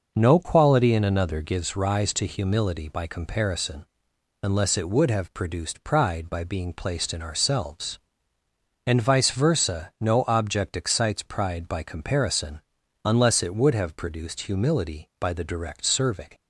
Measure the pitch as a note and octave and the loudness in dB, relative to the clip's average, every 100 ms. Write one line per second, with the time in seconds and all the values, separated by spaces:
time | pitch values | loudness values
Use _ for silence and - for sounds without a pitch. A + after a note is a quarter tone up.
0 | _ A2 A2+ F3 - E3 D3 C3 A#2+ A2+ | _ 4 6 6 6 4 6 6 4 4
1 | G2+ G2 F2+ D#2+ D#2+ F#2 E2 G2 F#2+ G#2 | 2 2 0 -2 -2 -4 -2 -2 0 0
2 | G#2 - G#2+ - F#2+ G#2+ G#2 D#2+ D#2+ E2+ | 0 -2 -4 -4 -2 0 0 -4 -8 -8
3 | E2+ - E2 - G#2 F2 - - - _ | -8 -8 -6 -2 0 -2 -6 -8 -16 _
4 | _ _ _ _ G2+ G2+ G2 - E2+ A2+ | _ _ _ _ -2 0 0 0 0 2
5 | E3 G#2 F2+ - F2 F2 D#2+ - - D3+ | 2 0 -4 -6 -6 -4 -8 -10 -2 0
6 | A2+ E2 E2 F2 E2+ G2 F2+ - G2 E2+ | 0 -2 -6 -8 -4 -4 -6 -6 -6 -6
7 | - E2 D#2+ - - C#3 D2 D2+ - - | -6 -8 -8 -4 0 0 -4 -10 -12 -12
8 | _ _ _ _ _ _ _ _ - B2 | _ _ _ _ _ _ _ _ 2 2
9 | A2+ C3+ - A#2+ D3+ E3 - E2+ D#2+ _ | 4 4 2 2 2 4 0 -2 -10 _
10 | A2 A2+ B2+ A2+ G#2+ G#2 F#2+ - - - | 2 2 2 0 2 -2 -2 -6 -2 0
11 | A2 G2+ - - G2 E2+ E2+ F2 - - | 0 -2 -6 -4 -2 -4 -6 -8 -6 -10
12 | - C#3+ A2 - D2+ D2+ _ _ _ _ | -2 0 0 -2 -6 -12 _ _ _ _
13 | G#2+ A2+ A#2+ - F2 G2+ C#3+ A2 F2 - | 0 4 4 4 -2 2 2 2 -2 -4
14 | E2+ D#2+ E2 - - F#2+ B2 D#3 F2 E2 | -8 -6 -8 -10 -4 0 0 0 -2 -8
15 | - _ F2+ E2+ D#2+ E2+ E2+ - - - | -16 _ -4 -2 -4 -6 -6 -6 -2 2
16 | C3 G2+ - - | 0 -2 -12 -20